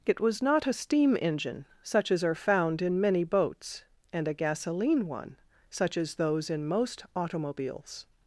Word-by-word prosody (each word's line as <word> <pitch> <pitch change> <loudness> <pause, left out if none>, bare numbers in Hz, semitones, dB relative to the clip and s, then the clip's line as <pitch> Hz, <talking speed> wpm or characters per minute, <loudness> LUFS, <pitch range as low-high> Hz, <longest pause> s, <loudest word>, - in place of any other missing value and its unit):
It 420 - +2
was 225 0 +1
not 290 +2 +3
a 260 - +3
steam 285 +1 +3
engine, 150 -3 -3 0.2
such 210 -1 +1
as 180 -2 +2
are 165 -1 +2
found 165 -2 +2
in 180 +1 +1
many 190 -4 +3
boats, 190 +3 -1 0.3
and 165 -3 -3
a 155 - -1
gasoline 170 - 0
one, 145 -3 -10 0.3
such 175 -2 -1
as 160 -2 -3
those 155 -1 -1
in 150 -2 -3
most 235 +8 -1
automobiles. 150 -7 -6
175 Hz, 165 wpm, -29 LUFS, 155-215 Hz, 0.3 s, not